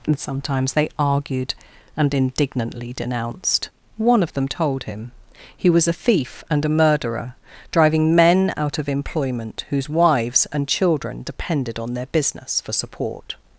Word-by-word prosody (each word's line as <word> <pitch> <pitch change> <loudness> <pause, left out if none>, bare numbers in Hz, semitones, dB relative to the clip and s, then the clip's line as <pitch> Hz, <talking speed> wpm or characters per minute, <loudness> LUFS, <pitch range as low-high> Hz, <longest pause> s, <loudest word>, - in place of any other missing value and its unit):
and 150 -2 +1
Sometimes 135 -2 -2
they 150 0 +2
argued 140 -3 0 0.4
and 145 -2 +1
indignantly 130 -3 -2
denounced. 120 +3 -1 0.3
One 230 -1 +4
of 165 - -5
them 135 -1 -1
told 140 -3 -2
him, 110 +3 -10 0.5
"he 180 - +3
was 170 -1 +5
a 170 - +2
thief 170 - 0
and 150 -1 +1
a - - +1
murderer, 150 -6 +1 0.4
driving 160 0 +4
men 175 +3 +6
out 150 0 -2
of 150 -1 -3
employment 135 -5 -4
whose 140 0 -2
wives 150 -7 +4
and 145 -1 -2
children 150 - 0
depended 130 -9 -4
on 115 +1 -5
their 125 +1 -5
business 155 +1 -1
for - - -9
support." - - -4
140 Hz, 150 wpm, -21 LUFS, 125-160 Hz, 0.5 s, men